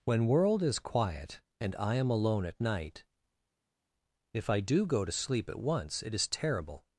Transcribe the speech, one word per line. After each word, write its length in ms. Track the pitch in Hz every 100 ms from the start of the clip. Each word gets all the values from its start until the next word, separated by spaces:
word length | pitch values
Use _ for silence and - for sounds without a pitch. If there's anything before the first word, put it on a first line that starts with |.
When 220 | - 117
world 380 | 117 143 196 220
is 160 | 165 -
quiet 600 | - 123 104 73 73 - _ _
and 160 | 104
I 200 | - 104
am 140 | 123 127
alone 360 | 113 110 107
at 140 | 87 -
night, 460 | 113 98 78 - _ _ _ _ _ _ _ _ _ _ _ _ _
if 140 | 113 -
I 120 | 104
do 240 | 101 156
go 200 | 202 120
to 60 | 90
sleep 380 | - - 123 -
at 100 | -
once 440 | 120 156 - -
it 100 | 113
is 140 | 104 -
terrible! 580 | - 156 107 76 71 _